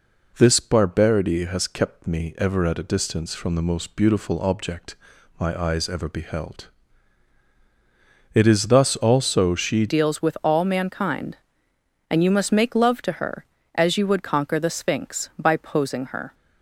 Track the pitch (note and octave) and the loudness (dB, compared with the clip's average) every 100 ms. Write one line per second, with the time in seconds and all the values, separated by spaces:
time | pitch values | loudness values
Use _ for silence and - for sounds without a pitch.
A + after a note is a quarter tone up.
0 | _ _ _ - A#2+ - - A#2 F#2+ G#2 | _ _ _ 4 4 4 2 2 2 4
1 | G#2+ G#2+ F#2+ E2+ F2+ F#2 - - - _ | 4 4 0 -2 -2 -4 -6 -4 -4 _
2 | - E2 E2 - G2 F#2+ E2+ E2 E2 G2 | -6 -4 -6 -4 -2 0 0 -2 -4 -4
3 | - E2 E2 - F2+ E2+ E2+ E2+ - - | -2 -6 -8 -8 -4 -2 -2 -4 -6 0
4 | G#2+ G#2 - E2 G2 F#2 - E2+ - - | 2 2 -2 -2 -2 -2 -6 -10 -14 -20
5 | - _ _ _ E2 E2+ E2+ E2 E2+ F2+ | -20 _ _ _ -4 -2 -2 -2 -4 -6
6 | D#2+ - D#2 E2 E2 - - _ _ _ | -6 -8 -8 -10 -10 -14 -20 _ _ _
7 | _ _ _ _ _ _ _ _ _ _ | _ _ _ _ _ _ _ _ _ _
8 | _ _ _ A#2+ A2 G#2 G#2 B2+ C3+ - | _ _ _ 4 6 4 4 4 4 0
9 | A2 B2+ - - F2+ F2 - A2 G#2+ D#3 | 2 2 2 2 2 0 -2 0 0 0
10 | D3+ D3 D#3+ - D#3 D#3 F#3 F#3 F#3 - | 0 0 -4 -2 0 0 0 -2 -4 -4
11 | F#3+ C3+ - - _ _ _ _ _ _ | -4 -4 -8 -14 _ _ _ _ _ _
12 | _ D#3 F3+ G3+ F#3+ G#3+ A#3+ A3+ A#3+ B3 | _ 2 4 2 2 0 2 2 2 0
13 | - D#3+ - - _ _ _ - E3+ F3 | -6 -6 -8 -8 _ _ _ 0 0 2
14 | G3 G3 - D3 C#3+ D#3+ D#3+ - - C#3 | 0 0 0 -2 0 -2 -2 -4 -4 -4
15 | - - - - D#3+ D#3+ - D#3 C#3 B2 | -6 -10 -10 -2 0 0 -2 -2 -2 -6
16 | C3 - - _ _ _ | -8 -10 -10 _ _ _